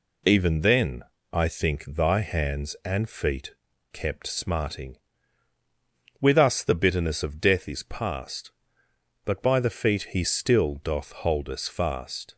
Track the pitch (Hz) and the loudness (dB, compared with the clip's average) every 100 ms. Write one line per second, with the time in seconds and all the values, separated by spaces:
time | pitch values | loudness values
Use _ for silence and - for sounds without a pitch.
0 | _ _ 92 101 90 78 92 123 85 60 | _ _ 2 4 4 2 2 2 0 -4
1 | - _ _ 85 82 - 85 73 - 78 | -14 _ _ -2 -2 0 -2 -2 -6 0
2 | 80 98 - 82 73 69 73 - 92 98 | 2 2 0 -2 -2 -2 -6 -8 -4 -4
3 | 110 - 78 67 - _ _ _ _ - | -4 -2 -2 -2 -10 _ _ _ _ -6
4 | 78 69 - - - 82 73 - 65 65 | -6 -6 -10 -8 -4 -4 -4 -8 -14 -14
5 | _ _ _ _ _ _ _ _ _ _ | _ _ _ _ _ _ _ _ _ _
6 | _ _ 135 143 135 - - 85 92 87 | _ _ 4 6 6 2 0 2 2 2
7 | 82 78 78 73 98 92 - - - - | -2 -2 -6 0 2 2 -2 -10 -10 -6
8 | 107 69 - - - _ _ _ _ _ | -4 -6 -10 -14 -16 _ _ _ _ _
9 | _ _ - 101 127 131 120 - 110 104 | _ _ -6 0 2 2 2 0 0 0
10 | - 92 85 - - 117 78 71 82 73 | -2 -2 -2 -2 4 4 4 -2 -4 -4
11 | - - 85 76 69 65 - - 85 65 | -6 -4 -2 0 -2 -8 -8 -2 -2 -2
12 | 64 - - | -8 -14 -14